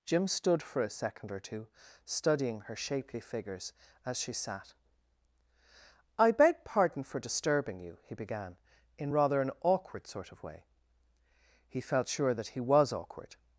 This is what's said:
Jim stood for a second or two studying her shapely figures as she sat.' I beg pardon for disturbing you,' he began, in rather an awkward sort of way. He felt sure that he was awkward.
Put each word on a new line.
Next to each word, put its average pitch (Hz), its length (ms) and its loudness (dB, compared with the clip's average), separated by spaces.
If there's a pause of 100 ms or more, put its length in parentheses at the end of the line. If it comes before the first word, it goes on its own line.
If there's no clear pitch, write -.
Jim 180 220 2
stood 175 340 2
for - 200 -4
a 107 80 0
second - 420 -6
or 98 80 -6
two 110 280 -10 (380)
studying 135 560 0
her 110 140 -12
shapely 131 440 -4
figures 101 540 -8 (320)
as 127 140 -4
she - 140 -6
sat.' - 400 -8 (1400)
I 226 140 8
beg 294 320 6
pardon 170 400 2
for - 160 -6
disturbing 139 600 0
you,' 87 240 -12
he - 120 -10
began, 101 420 -8 (400)
in 143 160 -4
rather 143 280 4
an 135 120 -2 (100)
awkward 180 440 0
sort - 260 -10
of 90 100 -18
way. 80 240 -14 (1040)
He 131 120 -6
felt 127 280 0
sure 131 260 0
that 107 140 -4
he - 120 -8
was 139 320 4
awkward. - 440 -10 (220)